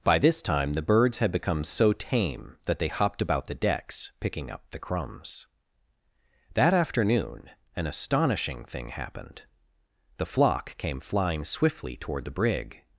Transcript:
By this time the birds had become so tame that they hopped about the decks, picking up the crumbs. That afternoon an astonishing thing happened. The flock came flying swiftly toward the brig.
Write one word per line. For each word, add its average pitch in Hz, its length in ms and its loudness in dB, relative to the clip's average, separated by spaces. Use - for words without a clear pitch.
By 165 140 6
this 165 240 4
time 80 320 0
the 76 80 0
birds 113 380 4
had 104 120 2
become 85 320 0
so 107 300 4
tame 107 600 -4
that 80 140 0
they 82 80 0
hopped - 340 0
about 78 240 0
the 71 100 -6
decks, - 640 -2
picking - 300 -4
up - 220 -12
the 98 80 -10
crumbs. - 680 -4
That 143 180 6
afternoon 107 760 0
an 85 120 -2
astonishing 90 800 0
thing 58 240 -8
happened. - 540 -10
The 92 80 -2
flock - 520 0
came 69 220 -4
flying 87 460 -2
swiftly - 500 0
toward - 300 -6
the 73 80 -8
brig. 78 500 -2